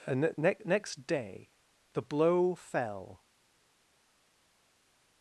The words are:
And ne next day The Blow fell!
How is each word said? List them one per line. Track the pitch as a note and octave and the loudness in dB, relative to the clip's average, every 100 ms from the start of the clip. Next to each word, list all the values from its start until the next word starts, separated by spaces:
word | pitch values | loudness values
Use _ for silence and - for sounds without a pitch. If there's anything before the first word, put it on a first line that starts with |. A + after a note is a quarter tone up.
| - | -2
And | C3 D#3 - | 0 0 2
ne | E3 G#3 | 0 0
next | - G3+ - - - | 0 0 -2 -12 -4
day | D#3 G#2 F#2 - _ _ _ _ | -4 -4 -12 -18 _ _ _ _
The | - | -8
Blow | - D3 D#3+ F3+ F3+ | -4 2 4 6 2
fell! | F3 - D#3 A#2 G2+ F#2 - _ _ _ _ _ _ _ _ _ _ _ _ _ _ _ _ _ _ _ _ | 0 -4 -2 -2 -6 -12 -18 _ _ _ _ _ _ _ _ _ _ _ _ _ _ _ _ _ _ _ _